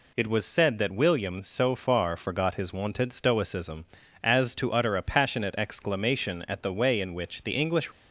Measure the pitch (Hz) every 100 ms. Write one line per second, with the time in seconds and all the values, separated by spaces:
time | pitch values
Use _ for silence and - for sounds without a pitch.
0 | _ - 110 110 - - 160 107 101 95
1 | 156 151 95 92 98 - 127 123 - 120
2 | 87 85 - 92 92 95 90 92 104 104
3 | 127 - 127 113 98 92 82 78 82 -
4 | - - - 127 123 - 127 117 117 95
5 | - 143 135 120 101 - 104 - 104 98
6 | 110 135 - 87 85 98 101 95 127 113
7 | 92 87 85 - 113 - 156 165 - -
8 | -